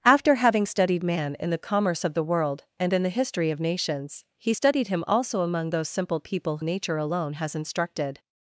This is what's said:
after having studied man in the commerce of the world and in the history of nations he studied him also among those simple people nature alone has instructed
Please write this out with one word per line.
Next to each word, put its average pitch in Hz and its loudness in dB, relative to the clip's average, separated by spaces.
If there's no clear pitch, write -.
after 285 6
having 220 4
studied 180 0
man 156 -2
in 170 -2
the 165 -2
commerce 202 0
of 156 -2
the 165 0
world 156 -2
and 180 0
in 185 2
the 185 0
history 180 0
of 151 -4
nations 160 -4
he - -2
studied 277 2
him 180 -2
also 226 0
among 170 -2
those 160 -2
simple 175 -2
people 160 -4
nature 165 -2
alone 151 -2
has 156 -6
instructed 156 -4